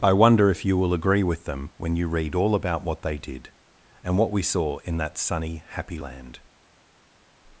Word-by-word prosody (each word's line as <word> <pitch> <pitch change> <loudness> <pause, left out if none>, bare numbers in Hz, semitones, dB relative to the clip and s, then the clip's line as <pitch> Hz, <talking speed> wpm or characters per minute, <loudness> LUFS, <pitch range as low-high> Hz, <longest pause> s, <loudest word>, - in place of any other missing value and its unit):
I 95 -1 +6
wonder 110 0 +7
if 95 - -2
you 95 -1 +2
will 90 -1 +2
agree 95 +4 +2
with 85 -3 -2
them 70 0 -7
when 85 0 -3
you 85 0 -1
read 80 -1 -2
all 100 +4 +2
about 90 -5 -2
what - - -5
they 75 -1 -4
did 65 -2 -12 0.5
and 90 +1 0
what 110 +1 +3
we 105 -1 0
saw 80 -6 0
in 85 -2 -5
that 80 -1 -4
sunny, 80 -1 -3
happy 85 - -8
land. 65 -4 -13
85 Hz, 195 wpm, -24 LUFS, 80-95 Hz, 0.5 s, wonder